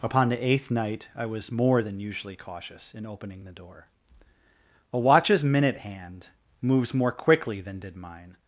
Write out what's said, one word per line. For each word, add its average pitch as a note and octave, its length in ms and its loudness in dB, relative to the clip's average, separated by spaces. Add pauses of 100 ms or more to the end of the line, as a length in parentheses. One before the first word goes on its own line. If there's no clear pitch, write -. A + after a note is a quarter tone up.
Upon B2+ 260 2
the B2 160 -2
eighth C3+ 260 2
night A2 440 -2
I A#2+ 120 -6
was A2 240 -8
more A#2+ 320 4
than G2+ 160 -8
usually G2+ 360 -10
cautious - 600 -16
in G#2+ 100 -12
opening G2 400 -14
the F#2+ 80 -16
door. F2+ 360 -20 (1040)
A B2 60 0
watch's D3 440 6
minute C#3 360 2
hand F#2 500 -14 (320)
moves B2+ 320 2
more B2 180 2
quickly B2 500 2
than F#2+ 180 -12
did F#2+ 180 -12
mine. F2 380 -16 (120)